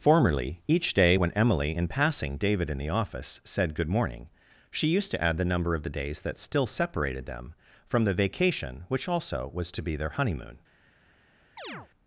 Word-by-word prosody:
Formerly, 85 - +4
each 170 +2 +2
day 90 -2 +7
when 90 -3 +3
Emily 95 -8 +2
in 85 +1 -1
passing 140 - +1
David 100 +1 0
in 75 - -4
the 70 +3 -5
office 105 +2 -2
said 75 - 0
good 85 0 -2
morning, 115 +7 -2 0.4
she 155 - +1
used 195 +4 +2
to - - -2
add 85 -1 +2
the 90 - 0
number 90 -1 0
of 75 -2 -4
the - - -7
days 70 +1 -4
that - - -6
still - - +1
separated 65 -3 -1
them 60 -1 -11 0.3
from 120 -2 +2
the 100 - +2
vacation 95 - 0
which 130 +7 -2
also 165 - -2
was 90 0 -3
to - - -5
be 80 -3 -4
their 75 +1 -4
honeymoon. 120 - -4
85 Hz, 185 wpm, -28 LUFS, 75-115 Hz, 0.4 s, day